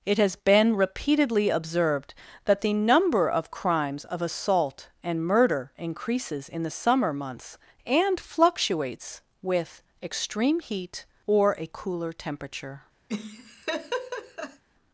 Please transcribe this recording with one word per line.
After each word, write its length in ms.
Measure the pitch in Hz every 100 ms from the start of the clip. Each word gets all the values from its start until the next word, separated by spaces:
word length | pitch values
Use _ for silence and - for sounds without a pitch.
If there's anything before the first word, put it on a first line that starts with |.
It 120 | - 208
has 180 | 202
been 400 | - - 202 226
repeatedly 720 | 208 190 - - 294 277 220 208
observed 640 | 156 160 170 165 143 - - - -
that 160 | - 196
the 120 | 214
number 560 | 208 214 285 381 233 160
of 220 | 147 -
crimes 520 | - 185 165 147 143
of 160 | - 175
assault 680 | 170 - - 185 143 - - _
and 220 | 175 165
murder 460 | 170 214 247 143 127 -
increases 720 | 165 160 - 247 - 143 139
in 140 | 165
the 80 | 160
summer 420 | - 233 262 190
months 440 | 143 139 117 - - _ _
and 340 | - 285 392 370
fluctuates 1040 | - - 330 - - 170 135 110 - - _ _
with 420 | 185 180 160 - _ _
extreme 580 | 175 - - 208 254 330
heat 480 | - 196 180 - - _ -
or 260 | 208 202 -
a 100 | 160
cooler 420 | - 196 175 165
temperature. 680 | 160 165 147 139 - 135 139 _ _ _ 214 - - - - - 330 - 508 508 480 - - 294 - _ _ _